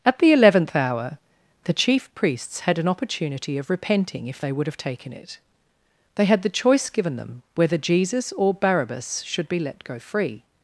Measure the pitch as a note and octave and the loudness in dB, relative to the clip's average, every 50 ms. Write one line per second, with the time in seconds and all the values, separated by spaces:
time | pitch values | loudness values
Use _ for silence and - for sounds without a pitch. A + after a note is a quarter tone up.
0 | _ B3 B3+ - E4+ D#4+ D#4 C4+ A3+ G#3 F#3+ F#3+ E3 - - D3+ C3+ B2+ B2 A2+ | _ 2 2 6 6 6 8 8 8 8 8 6 2 2 0 -2 -2 0 -2 -4
1 | A#2 B2+ D3+ - _ _ _ _ _ _ _ _ _ - E3+ - - - C4 C4 | -6 -8 -12 -16 _ _ _ _ _ _ _ _ _ -4 -2 0 2 2 2 2
2 | - - _ - - E3+ B2+ A#2 - - - - - F3+ F3 E3 D#3+ F3+ F3+ - | 0 -6 _ -2 0 0 0 -2 -8 -12 -12 -4 0 0 0 2 0 -2 -2 -2
3 | C4+ - - - E3 D3 C#3 C3+ - - C#3+ C#3 C#3 - F#3 F3+ - - G#3+ G3+ | -4 -8 -6 -6 -4 -4 -4 -6 -6 -6 -6 -6 -2 -4 -6 -6 -2 0 0 0
4 | F#3+ - - D3+ - A#2+ C3 - - C#3 C#3 C#3 D3+ D3+ - - - C#3 B2+ - | 0 -2 -6 -10 -10 -10 -8 -6 -6 -4 -2 -2 -4 -4 -6 -6 -8 -8 -8 -8
5 | - C#3+ A#2+ - - - - - _ _ _ _ _ _ _ _ _ _ _ _ | -12 -16 -16 -16 -16 -18 -20 -20 _ _ _ _ _ _ _ _ _ _ _ _
6 | _ _ _ - G#3 F#3 A3 G3+ F#3+ G#3+ - - - B3 C4+ C4+ - - - A3+ | _ _ _ 0 4 4 4 2 2 -2 -4 2 2 4 4 4 0 -2 -4 -2
7 | F#3 E3+ C3 A#2 A2 A#2 A#2+ B2 _ _ _ - E3+ D3+ E3+ D#3 - - E3+ F3+ | -2 -2 -6 -6 -10 -12 -14 -16 _ _ _ 0 2 2 2 -2 0 2 2 2
8 | F#3+ F#3 B3 B3+ B3 - G4+ F#4 G3 G3 F#3+ - - F#3+ F#3 E3 B2+ A#2 A#2+ C3 | 2 0 -2 -4 -4 -4 -2 0 0 0 2 2 0 2 2 2 0 -2 -6 -10
9 | - - - - - - - - E3+ - F3+ F3 D#3+ C3+ - _ - - C3 A#2 | -8 -10 -10 -10 -8 -6 -6 -6 -4 -4 -4 -4 -4 -6 -8 _ -14 -12 -12 -12
10 | - - - G#3 G3 C3+ G#2+ A#2 _ _ _ _ | -12 -6 -2 -2 -2 -2 -4 -10 _ _ _ _